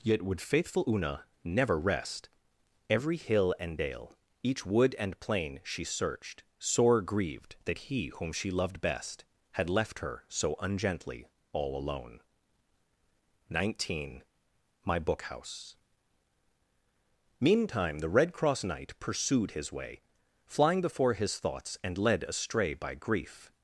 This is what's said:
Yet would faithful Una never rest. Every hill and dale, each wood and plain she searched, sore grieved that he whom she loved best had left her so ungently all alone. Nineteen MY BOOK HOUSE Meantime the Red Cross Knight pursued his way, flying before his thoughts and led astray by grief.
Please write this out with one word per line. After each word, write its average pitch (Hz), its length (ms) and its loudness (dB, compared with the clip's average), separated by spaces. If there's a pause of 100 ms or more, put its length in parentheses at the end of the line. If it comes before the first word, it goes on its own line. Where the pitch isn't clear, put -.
Yet 110 200 4
would 95 180 0
faithful - 460 0
Una 87 380 0 (180)
never 95 360 2
rest. 78 500 -2 (600)
Every 143 280 2
hill 101 420 4
and 82 180 -6
dale, 67 420 -6 (260)
each 123 240 -2
wood 120 320 4
and 98 200 -4
plain 80 440 -2
she - 220 -6
searched, - 580 -4 (160)
sore 120 420 4
grieved 87 640 -2
that 90 140 -2
he 117 280 -4
whom 82 260 -6
she 98 180 -4
loved 92 300 0
best - 440 -4 (280)
had 87 180 -2
left 107 300 0
her - 280 -8
so - 320 -2
ungently 92 640 -2 (280)
all 67 240 -2
alone. 67 440 -6 (1300)
Nineteen 80 760 -2 (640)
MY 87 140 2
BOOK 80 240 0
HOUSE - 540 -12 (1600)
Meantime 120 580 4
the 78 100 -2
Red 139 240 4
Cross 143 320 0
Knight 71 340 -4
pursued 113 540 0
his - 200 -6
way, 65 300 -10 (440)
flying 165 360 4
before 135 320 2
his 104 260 -2
thoughts - 460 -4
and 90 120 -2
led 98 280 4
astray 85 500 -2
by - 200 -6
grief. - 560 -4 (140)